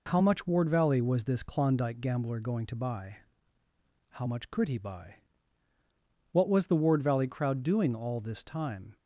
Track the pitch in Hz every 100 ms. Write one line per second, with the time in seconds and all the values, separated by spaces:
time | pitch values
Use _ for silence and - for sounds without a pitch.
0 | - 175 196 196 - 175 170 165 160 135
1 | 120 127 110 127 - - 139 127 120 117
2 | 127 123 117 117 113 117 110 117 127 110
3 | 95 101 _ _ _ _ _ _ _ _
4 | _ - 123 120 - - 196 117 98 90
5 | 80 - _ _ _ _ _ _ _ _
6 | _ _ _ 175 185 196 180 165 156 156
7 | 139 135 131 - 139 135 131 214 170 113
8 | 120 120 110 110 - 160 151 98 95 -